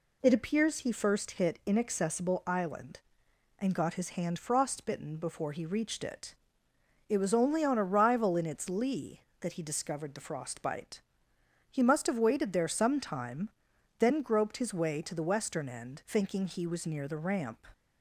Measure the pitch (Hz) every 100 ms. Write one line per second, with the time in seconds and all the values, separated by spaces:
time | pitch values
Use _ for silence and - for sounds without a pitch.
0 | _ _ 262 226 - 302 311 - 247 208
1 | 208 208 - - 175 - - 208 240 -
2 | 165 - 180 185 - 180 170 - 139 -
3 | _ _ _ _ _ _ 196 180 165 -
4 | 180 - 170 175 - 247 269 - - -
5 | 147 160 165 - 151 147 160 208 220 -
6 | - - - - _ _ _ _ _ _
7 | _ 208 190 233 262 320 294 233 185 208
8 | 220 247 214 170 165 135 - 185 262 214
9 | - - _ _ 180 - 156 147 - 143
10 | 151 143 - 139 139 - 139 - - -
11 | _ _ _ _ _ _ _ - 247 294
12 | - 240 226 277 269 180 165 - 233 285
13 | - 139 120 135 208 _ _ _ _ _
14 | 233 302 247 214 214 - 240 180 160 147
15 | 165 165 160 214 - 165 139 120 123 139
16 | - 220 196 196 185 - 175 170 165 151
17 | 139 156 170 196 127 113 - - _ _